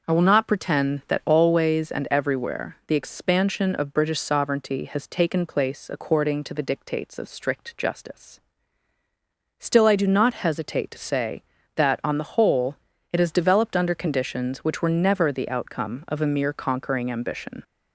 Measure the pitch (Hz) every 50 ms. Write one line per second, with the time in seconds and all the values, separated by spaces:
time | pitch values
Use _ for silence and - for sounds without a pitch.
0 | _ - 165 165 175 185 202 220 220 - 208 190 - - 160 143 139 139 143 139
1 | _ - - - _ - 156 160 165 170 165 165 160 160 160 160 156 - - -
2 | 143 - - 143 139 143 135 127 123 85 64 53 57 - - _ _ - 156 151
3 | - - - - - - 180 185 196 196 - - 202 190 185 - 143 143 _ 151
4 | 156 156 160 - - - 147 147 143 139 139 139 - - 139 135 151 - - 143
5 | - _ - - 170 170 - 143 139 - - 147 139 131 143 - - - - -
6 | - - 165 151 147 151 147 147 147 - 147 151 139 - 139 _ _ - - -
7 | - _ - - - - - - - - 131 _ _ - - - - - - -
8 | - - - _ - - - _ _ _ _ _ _ _ _ _ _ _ _ _
9 | _ _ _ _ _ _ _ _ _ _ _ _ - - - 233 220 220 208 190
10 | 202 190 196 196 220 247 - - - 170 156 165 156 - - 139 - - - -
11 | - - 143 131 117 110 - - _ _ _ _ _ _ _ - 147 139 131 -
12 | - 151 147 147 147 - - - 226 190 143 127 123 131 151 _ _ _ _ _
13 | _ _ - 170 175 165 _ 170 160 180 185 208 226 _ - 180 180 170 175 -
14 | - 160 135 131 123 - - 131 127 127 135 - _ 156 151 - - 165 165 170
15 | 180 190 202 190 170 147 135 135 123 - 127 123 - - - - 110 101 120 139
16 | 151 - 151 147 151 147 143 147 143 143 147 - - 139 127 127 - - 135 127
17 | 120 127 123 117 120 - - - - - - - - _ _ _ _ _